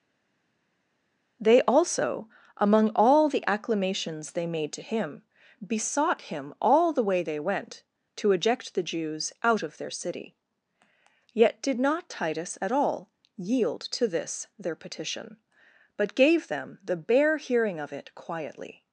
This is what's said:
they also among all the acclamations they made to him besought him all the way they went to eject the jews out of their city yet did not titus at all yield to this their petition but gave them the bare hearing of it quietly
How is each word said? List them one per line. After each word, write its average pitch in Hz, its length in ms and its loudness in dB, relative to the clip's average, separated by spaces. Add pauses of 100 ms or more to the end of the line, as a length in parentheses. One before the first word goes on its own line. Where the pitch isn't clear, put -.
(1400)
they 226 200 8
also 220 680 2 (280)
among 214 380 4
all 285 340 6
the 269 180 -2
acclamations 190 880 -4
they 170 140 -4
made 156 260 -4
to - 80 -14
him 165 420 -6 (420)
besought 277 580 -2
him 143 380 -10
all 311 320 4
the 254 100 2
way 185 200 2
they 151 160 -4
went 160 440 -6 (340)
to 208 140 2
eject 202 440 0
the 185 80 0
jews 156 480 -6 (120)
out 226 200 2
of 151 140 -10
their 143 140 -10
city - 440 -10 (960)
yet - 300 4
did 254 180 -2
not 294 300 -2
titus 165 520 -6
at 196 120 -2
all 226 360 0 (280)
yield 196 420 0 (120)
to - 140 0
this - 420 -6 (100)
their 170 180 -8
petition - 640 -12 (580)
but 202 200 -4
gave 311 340 4
them - 340 -8
the 185 140 -2
bare 277 400 2
hearing 226 420 -2
of 147 140 -10
it - 220 -14
quietly - 680 -12 (100)